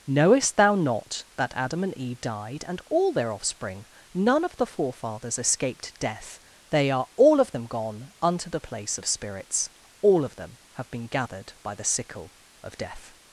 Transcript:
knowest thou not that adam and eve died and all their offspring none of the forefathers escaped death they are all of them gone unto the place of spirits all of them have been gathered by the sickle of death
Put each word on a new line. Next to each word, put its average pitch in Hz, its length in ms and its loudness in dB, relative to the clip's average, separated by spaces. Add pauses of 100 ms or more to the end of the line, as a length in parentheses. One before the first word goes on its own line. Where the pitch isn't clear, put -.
knowest 165 500 6
thou 208 160 6
not 135 520 -2 (100)
that 127 200 -2
adam 131 280 -2
and 190 120 -4
eve 123 260 -6
died 110 460 -8
and 180 220 -6
all 370 220 2
their 123 200 0
offspring 98 540 -8 (300)
none 247 280 4
of 359 140 -6
the 247 80 0
forefathers 120 720 -6
escaped - 640 -4
death - 420 -8 (300)
they 143 180 4
are 127 180 0 (100)
all 294 220 8
of 254 120 2
them 117 160 -8
gone 110 440 -8 (100)
unto 175 280 0
the 160 100 -4
place 107 380 -8
of - 80 -12
spirits - 640 -4 (320)
all 185 240 6
of - 120 -10
them - 200 -14 (160)
have - 160 -10
been 117 160 -8
gathered 117 560 -6
by 104 140 -8
the 104 80 -12
sickle - 500 -4 (300)
of 95 140 -14
death - 360 -12 (200)